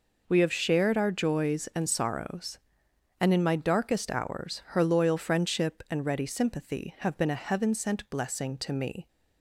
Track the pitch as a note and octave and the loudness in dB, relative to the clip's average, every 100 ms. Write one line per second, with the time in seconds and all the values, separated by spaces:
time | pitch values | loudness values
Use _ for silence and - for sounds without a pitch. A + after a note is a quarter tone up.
0 | _ _ _ F3+ E3+ - - E3 G3+ A3 | _ _ _ 4 4 2 2 4 4 2
1 | G#3 F#3 D#3+ D#3 D3+ D3+ - E3 D#3+ - | 0 0 0 2 0 -2 -4 -4 -2 0
2 | A#2 C#2+ - F3 - - _ _ _ _ | -2 -2 -8 -10 -12 -14 _ _ _ _
3 | _ _ F#3 F3+ E3+ D#3+ D#3+ F#3 A#3 A3 | _ _ 4 4 4 2 2 0 2 -4
4 | - B2+ - - - - - F3+ E3 E3+ | -2 -4 -4 -8 -8 -12 -4 0 4 4
5 | E3 D#3+ - E3 F3 - D#3+ _ - D3+ | 4 2 0 0 0 0 -2 _ -6 -4
6 | C#3+ C#3 C#3 - A#3+ - - C3+ - - | -2 -2 -4 -2 -2 -2 -8 -8 -8 -4
7 | G3 - D#3 D3 - G3 A3 A3 G#3 G3+ | -4 0 -2 -2 -2 0 0 0 -2 -4
8 | - C#3 B2+ - C3 C3+ - C#3 C3+ - | -4 -6 -6 -4 -6 -6 -4 -4 -4 -8
9 | - _ _ _ | -14 _ _ _